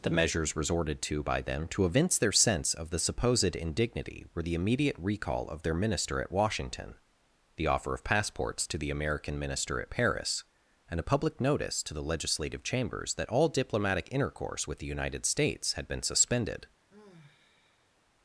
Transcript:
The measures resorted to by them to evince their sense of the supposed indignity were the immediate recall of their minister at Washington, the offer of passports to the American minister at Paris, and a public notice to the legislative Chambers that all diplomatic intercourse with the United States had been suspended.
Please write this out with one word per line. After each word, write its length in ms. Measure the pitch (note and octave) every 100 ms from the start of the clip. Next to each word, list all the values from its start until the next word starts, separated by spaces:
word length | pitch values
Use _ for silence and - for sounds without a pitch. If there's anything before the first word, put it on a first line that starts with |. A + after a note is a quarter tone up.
The 80 | E2+
measures 460 | E2 E2 E2 D2+
resorted 460 | - D2+ E2+ D#2 C#2+
to 180 | - D2+
by 200 | C#2 C2
them 260 | C2 C2+ D#2+
to 160 | -
evince 320 | F#2 A#2+ F3 -
their 140 | A2+
sense 420 | - - E2+ -
of 160 | - D#2+
the 80 | E2
supposed 580 | - - A#2+ B2 F#2+
indignity 720 | - E2 D2+ A#2+ - - D#2+ -
were 80 | E2+
the 140 | E2
immediate 400 | E2 G2 B2+ D3 -
recall 500 | F2+ G#2 - B1 A#1
of 140 | D2+
their 140 | E2
minister 440 | E2 A2 F#2+ - C2+
at 120 | -
Washington, 640 | F2+ G#2+ - C2 - - - _ _ _ _ _
the 120 | - D2+
offer 260 | C2+ C#2+
of 100 | C2
passports 640 | - G#2 G#2 - A#1 - -
to 120 | D#2
the 100 | C#2+
American 480 | C#2+ D2+ D2 - D2
minister 420 | C#2+ C2+ - B1+
at 120 | -
Paris, 520 | - A#2 - - - - _ _ _ -
and 100 | B2
a 60 |
public 340 | - C#3+ D#3 -
notice 440 | B2+ D3+ G#1 -
to 100 | -
the 100 | D2+
legislative 600 | D2 D#2+ - - D2 C2+
Chambers 500 | - B2 A2+ - -
that 160 | - -
all 180 | A#2 D#3+
diplomatic 600 | C3+ B2+ A2 G2 F#2 -
intercourse 560 | C3+ G#2+ - - - -
with 120 | C#2+
the 80 | C#2+
United 400 | D2 C#2 C3+ -
States 480 | - D3 - -
had 120 | - -
been 160 | C2
suspended. 680 | - - - B2 F2 - - _ _ G#3 G#3 E3+ C#3+ _ _ _ _ _ _ _ _ _